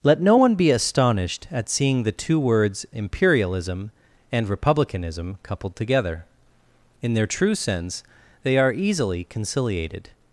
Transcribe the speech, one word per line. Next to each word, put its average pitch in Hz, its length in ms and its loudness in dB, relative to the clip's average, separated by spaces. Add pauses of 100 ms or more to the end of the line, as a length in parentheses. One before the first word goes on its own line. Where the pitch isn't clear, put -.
Let 151 160 4
no 196 160 6
one 254 220 6
be 175 160 4
astonished 120 800 0
at 123 180 -6
seeing 135 340 0
the 107 100 0
two - 260 -2
words 110 540 2
Imperialism 95 960 0 (400)
and 117 180 -2
Republicanism 92 960 -2
coupled 98 320 -10
together. 104 500 -2 (760)
In 117 120 -2
their 107 120 2
true 202 280 -2
sense, 90 480 -6 (400)
they 131 140 0
are 131 140 4
easily 131 540 -2
conciliated. 98 840 -6 (240)